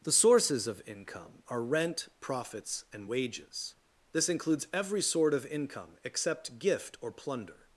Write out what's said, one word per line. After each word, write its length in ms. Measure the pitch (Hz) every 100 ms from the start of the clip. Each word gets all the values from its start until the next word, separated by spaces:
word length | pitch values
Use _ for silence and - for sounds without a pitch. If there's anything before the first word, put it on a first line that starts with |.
The 80 | -
sources 540 | - 220 240 226 131
of 160 | 113 98 -
income 560 | 101 95 95 85 - -
are 140 | 123
rent, 460 | 117 156 170 165 - _
profits, 680 | - 131 117 107 - - -
and 200 | 107 101
wages. 680 | 123 127 104 - - - - _ _ _
This 180 | 165 160
includes 380 | 165 165 151 -
every 300 | 180 196 208
sort 320 | - 165 156
of 100 | 143
income, 540 | 135 151 139 110 82 -
except 560 | 123 - 175 151 - 120
gift 380 | 165 156 - -
or 80 | 117
plunder. 560 | - - 127 95 - -